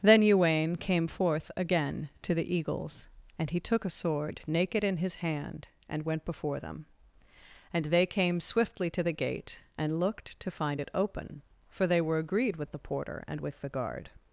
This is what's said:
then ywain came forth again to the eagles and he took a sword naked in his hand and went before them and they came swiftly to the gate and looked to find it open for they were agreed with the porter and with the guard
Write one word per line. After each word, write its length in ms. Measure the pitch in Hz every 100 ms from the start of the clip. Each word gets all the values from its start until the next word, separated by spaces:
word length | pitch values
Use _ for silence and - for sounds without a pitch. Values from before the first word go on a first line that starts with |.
then 200 | 202 220
ywain 540 | 214 196 170 156 160 160
came 300 | - 175 165
forth 440 | - 180 156 -
again 540 | - 175 175 143 - 151 -
to 100 | -
the 220 | 165 -
eagles 500 | 175 151 135 151 - - - - -
and 140 | 160
he 80 | 170
took 260 | - 226
a 40 | 185
sword 520 | - 170 147 151 - -
naked 360 | 165 185 214
in 140 | 208 175
his 180 | 180
hand 520 | - 170 151 143 151 - _ -
and 180 | 156
went 200 | 156 156
before 340 | - 160 151 139
them 280 | 80 156 151 _ - _ - - - - -
and 140 | 170
they 220 | 151 170 185
came 320 | - 180 175
swiftly 500 | - 226 233 - 175
to 140 | -
the 80 | 170
gate 500 | 160 127 127 - - _ -
and 220 | 151 160
looked 400 | 185 220 - -
to 100 | -
find 320 | - 151 143
it 100 | -
open 480 | - 202 151 - 147 - _ _
for 160 | -
they 160 | 185 170
were 180 | 160 160
agreed 360 | 160 202 254
with 160 | 160 147
the 80 | 147
porter 460 | - 139 - - -
and 140 | 151
with 200 | 147 -
the 80 | 139
guard 420 | 135 110 62 - - _